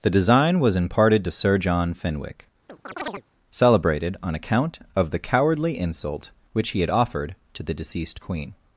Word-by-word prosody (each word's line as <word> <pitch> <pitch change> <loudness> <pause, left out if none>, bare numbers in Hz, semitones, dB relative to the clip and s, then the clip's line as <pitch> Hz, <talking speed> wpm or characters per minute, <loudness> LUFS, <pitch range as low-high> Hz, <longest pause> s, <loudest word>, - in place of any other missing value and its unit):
The - - +3
design 125 - +4
was 115 - +3
imparted 110 +4 +3
to 90 - -4
Sir 100 +4 +3
John 85 -2 -1
Fenwick, 75 -5 -8 1.0
celebrated 90 -7 +3
on 85 -4 -5
account 125 - -2 0.2
of 95 -5 0
the - - -3
cowardly 155 +4 0
insult 85 -4 -2 0.2
which 110 0 -1
he 95 - -2
had 85 - -1
offered 95 -9 -1 0.2
to - - -11
the - - -5
deceased 80 -1 -2
Queen. 80 -6 -9
95 Hz, 155 wpm, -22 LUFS, 85-120 Hz, 1.0 s, design